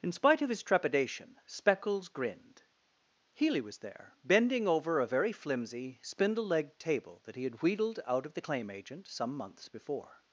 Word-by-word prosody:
In 175 - -1
spite 290 - +6
of 285 - +1
his 225 -3 -3
trepidation, 155 - +1
Speckles 200 -1 +1
grinned. - - -7 0.7
Healy 305 - +2
was 105 -4 -12
there, - - -14
bending 230 +3 +5
over 165 -1 +3
a - - +3
very 130 - +1
flimsy, 130 - -6
spindle 220 +3 0
legged 155 -4 -1
table 160 - -3
that - - -14
he 125 - -7
had 120 -4 -5
wheedled 220 +6 +1
out 125 +2 0
of 155 - -12
the - - -6
claim 130 -9 -4
agent 100 - -13
some 120 +3 -4
months 135 - -11
before. - - -9
165 Hz, 175 wpm, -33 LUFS, 130-210 Hz, 0.7 s, spite